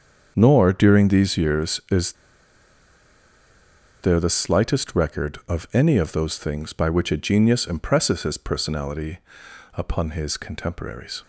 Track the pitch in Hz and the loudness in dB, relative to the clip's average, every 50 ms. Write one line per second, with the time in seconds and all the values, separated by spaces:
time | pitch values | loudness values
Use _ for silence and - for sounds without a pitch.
0 | _ _ _ _ _ _ _ 98 107 131 151 127 95 - 95 - 107 104 101 101 | _ _ _ _ _ _ _ 4 6 6 8 6 6 4 4 6 6 6 8 6
1 | 101 98 98 95 98 95 - - 82 76 76 78 80 82 - - _ _ 98 92 | 6 4 4 4 2 2 0 -2 0 0 0 0 -2 -4 -6 -10 _ _ -2 -2
2 | 85 - - _ _ _ _ _ _ _ _ _ _ _ _ _ _ _ _ _ | -2 -2 -10 _ _ _ _ _ _ _ _ _ _ _ _ _ _ _ _ _
3 | _ _ _ _ _ _ _ _ _ _ _ _ _ _ _ _ _ _ _ _ | _ _ _ _ _ _ _ _ _ _ _ _ _ _ _ _ _ _ _ _
4 | - 92 85 85 85 85 - - - - 85 92 113 - - 131 - - - 95 | 0 2 2 2 2 0 -2 -2 -2 0 2 2 2 2 -2 -4 -4 -2 -2 -2
5 | 80 76 - 76 73 73 - - _ - 87 80 - _ - 117 147 165 151 104 | -2 -2 -4 -6 -6 -6 -8 -12 _ -6 -6 -6 -6 _ 0 2 2 4 4 2
6 | 82 - - 87 80 78 - - - 78 73 76 76 - - - 85 80 80 90 | 0 0 -2 -4 -4 -4 -6 -8 -6 -6 -6 -6 -8 -12 -6 -4 -2 0 0 0
7 | 82 - 80 76 - - 101 104 110 113 120 120 - - 87 80 - - 135 156 | 0 -2 -4 -4 -2 0 2 4 4 4 2 0 -2 -6 -8 -8 -2 0 0 0
8 | - - - - - 78 73 - _ - 80 71 - - 76 73 71 69 73 78 | 0 -2 -4 -4 -4 -8 -8 -6 _ -6 -6 -4 -4 -6 -6 -6 -6 -6 -8 -8
9 | 78 78 87 - _ _ - - - - - - - _ _ - - - - - | -8 -8 -10 -12 _ _ -20 -20 -20 -20 -20 -20 -20 _ _ -10 -6 -4 -4 -4
10 | 85 80 78 82 76 73 - - - - 82 - - 92 80 - - - 58 60 | -4 -4 -4 -6 -6 -6 -8 -10 -10 -12 -12 -8 -8 -8 -8 -8 -12 -12 -12 -14
11 | - - - - - | -14 -14 -16 -16 -14